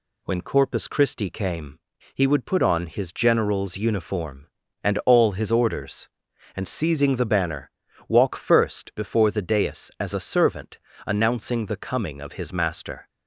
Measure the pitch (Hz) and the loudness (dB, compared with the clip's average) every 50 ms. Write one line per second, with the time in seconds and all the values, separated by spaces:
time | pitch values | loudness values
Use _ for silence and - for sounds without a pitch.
0 | _ _ _ _ _ - 92 87 - - - 139 135 - - 107 - - - - | _ _ _ _ _ -4 -4 -4 -4 0 2 2 2 2 0 -4 -4 -4 0 0
1 | 143 - - - 107 90 - - 107 92 87 85 76 69 71 _ _ _ _ _ | 0 0 2 -4 -6 -6 -4 -4 -2 -2 -2 -4 -8 -10 -14 _ _ _ _ _
2 | _ - _ - 135 131 143 139 - - - - 135 98 87 82 87 82 - 110 | _ -14 _ 0 2 2 2 0 0 -2 0 2 2 2 2 2 -2 -4 -4 -6
3 | 95 87 - - 113 117 113 117 107 104 104 98 98 98 - 101 104 113 107 95 | -6 -6 -4 0 2 2 2 2 0 0 0 -2 -2 -4 -4 -2 -2 -2 -2 -2
4 | - - 101 90 82 73 67 69 69 _ _ _ _ _ _ _ - 104 101 98 | -4 -4 -4 -4 -4 -6 -8 -12 -20 _ _ _ _ _ _ _ -2 0 0 2
5 | - 127 127 120 117 107 92 95 110 95 113 117 123 107 87 76 69 69 - - | 4 6 6 6 6 4 2 -2 0 0 2 2 2 0 -2 -4 -6 -8 -10 -10
6 | - _ _ _ _ _ _ _ - - _ 95 95 - - - 165 170 165 139 | -10 _ _ _ _ _ _ _ -20 -12 _ -6 -4 -4 -2 -2 0 0 2 2
7 | 143 139 135 117 123 104 110 98 90 82 78 69 69 _ _ _ _ _ _ - | 2 2 2 0 0 0 2 0 0 -2 -4 -8 -10 _ _ _ _ _ _ -20
8 | - - 113 117 131 135 - - - - 175 139 87 - - - - - _ - | -6 4 6 6 6 4 0 -12 2 4 4 4 4 2 -4 -10 -10 -10 _ -10
9 | 107 - - 113 110 107 95 110 87 - 107 107 95 78 - - - - _ _ | -10 -2 2 2 2 4 2 -2 -2 0 2 2 2 0 -4 -8 -10 -10 _ _
10 | 101 92 101 95 - - - 175 175 139 - 76 - _ - _ _ _ - - | -6 -4 -2 -4 -4 -2 0 2 2 2 0 -4 -14 _ -20 _ _ _ -20 -14
11 | - - 101 104 110 113 123 113 - - 123 117 110 90 107 - - - 135 123 | -6 -4 0 0 2 0 0 -2 -4 -4 -2 -2 -2 -4 -6 -8 -6 -6 -4 -4
12 | 104 80 69 71 71 73 - - 87 78 87 90 85 80 80 - - - 69 67 | -4 -4 -6 -8 -12 -10 -8 -8 -8 -4 -2 -2 -2 -2 -2 -4 -8 -8 -12 -12
13 | - _ _ _ _ | -14 _ _ _ _